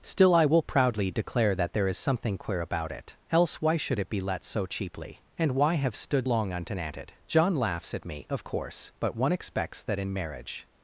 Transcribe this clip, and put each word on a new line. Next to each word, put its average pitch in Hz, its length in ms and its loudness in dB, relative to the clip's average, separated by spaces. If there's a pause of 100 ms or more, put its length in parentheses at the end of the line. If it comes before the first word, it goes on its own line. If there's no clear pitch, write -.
Still 185 300 4
I 165 140 6
will 156 160 6
proudly 110 480 2
declare 110 440 0
that 90 180 0
there 101 140 2
is 92 100 0
something 117 420 -2
queer 92 220 -2
about 82 300 -4
it. - 240 -12 (140)
Else, 170 320 2
why 156 160 2
should 131 220 -2
it 95 100 -2
be 104 100 -2
let 92 240 -4
so 101 220 -2
cheaply? - 540 -8 (180)
And 156 140 2
why 143 240 2
have 135 200 0
stood 131 320 0
long 113 300 0
untenanted? 87 600 -6 (140)
John 170 300 4
laughs 98 360 -2
at 95 120 -6
me, 76 260 -8
of 139 140 -4
course, - 560 -6
but 104 160 -2
one 131 160 0
expects - 500 -4
that 101 160 -2
in 98 140 -2
marriage. 78 560 -6 (160)